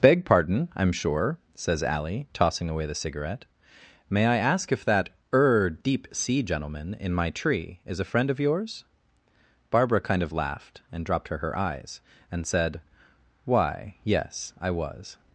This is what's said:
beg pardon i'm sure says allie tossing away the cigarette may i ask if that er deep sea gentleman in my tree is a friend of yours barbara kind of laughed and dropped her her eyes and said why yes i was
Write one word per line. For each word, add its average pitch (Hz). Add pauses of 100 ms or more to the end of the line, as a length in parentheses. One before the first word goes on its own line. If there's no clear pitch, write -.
beg 170
pardon 95
i'm 92
sure 85 (160)
says -
allie 78
tossing 85
away 78
the 76
cigarette 76 (640)
may 104
i 120
ask 135
if 131
that 98 (220)
er 123
deep 127
sea 131
gentleman 76
in 90
my 85
tree 87
is 95
a 95
friend 127
of 131
yours 160 (840)
barbara 117
kind 90
of 78
laughed 73 (100)
and 85
dropped 85
her 76
her 80
eyes 82 (300)
and 87
said 82 (640)
why 104 (100)
yes -
i 92
was 85 (160)